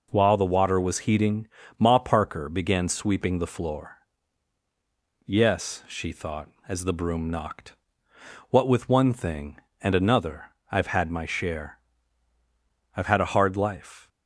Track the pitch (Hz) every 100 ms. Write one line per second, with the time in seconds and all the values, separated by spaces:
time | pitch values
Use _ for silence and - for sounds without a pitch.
0 | _ 104 101 104 95 92 95 95 90 -
1 | - 107 107 107 110 - - _ 113 123
2 | - 110 101 82 71 87 87 92 87 -
3 | 104 95 92 90 85 - 85 76 76 -
4 | _ _ _ _ _ _ _ _ _ _
5 | _ _ - 101 113 90 - - - -
6 | 85 - 82 76 73 _ - 92 90 85
7 | 85 82 82 82 78 - - _ _ _
8 | _ _ - - _ 123 131 123 - 127
9 | 131 - 87 76 73 - _ _ 101 92
10 | 95 123 80 73 - _ _ 98 90 95
11 | 82 82 78 - 90 80 76 - _ _
12 | _ _ _ _ _ _ _ _ _ -
13 | 90 104 90 104 98 98 104 95 - -
14 | _ _